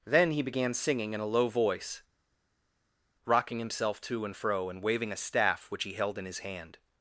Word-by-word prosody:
Then 165 +3 +7
he 150 -1 +1
began 130 -2 -1
singing 120 -5 0
in 105 - -3
a 105 - -3
low 120 +3 +4
voice, 115 0 0 1.2
rocking 115 - +3
himself 110 -2 -2
to 115 -3 -3
and 100 -2 -9
fro, 95 -3 -1
and 95 +1 -10
waving 110 -1 0
a - - -5
staff - - +2
which - - -2
he 95 - -7
held 100 0 -2
in 95 - -6
his 90 -1 -7
hand. 90 -5 -10
110 Hz, 195 wpm, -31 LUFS, 100-120 Hz, 1.2 s, Then